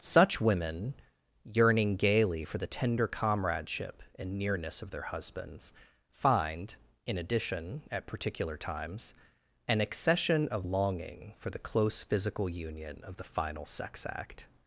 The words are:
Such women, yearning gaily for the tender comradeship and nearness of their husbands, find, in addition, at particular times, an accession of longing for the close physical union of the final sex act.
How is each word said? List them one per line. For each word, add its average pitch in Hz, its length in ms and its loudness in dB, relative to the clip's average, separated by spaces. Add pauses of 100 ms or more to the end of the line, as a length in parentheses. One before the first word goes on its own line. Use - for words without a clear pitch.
Such - 380 6
women, 92 540 2 (480)
yearning 110 520 4
gaily 101 480 4
for - 140 -6
the - 80 -2
tender 120 460 0
comradeship 92 920 -2 (140)
and 95 240 -6
nearness 95 420 -2
of - 100 -10
their 73 120 -6
husbands, - 720 -8 (360)
find, 87 680 0 (280)
in 98 140 -2
addition, 92 720 -2
at - 160 -6
particular 82 500 -4
times, 80 560 -6 (540)
an 110 140 2
accession 160 680 4
of 95 200 -4
longing 92 760 -2
for - 140 -8
the - 80 -10
close 110 420 2
physical 98 480 0
union 78 540 -8
of - 140 -12
the - 60 -10
final 78 440 -4
sex - 420 -2
act. - 380 -10 (200)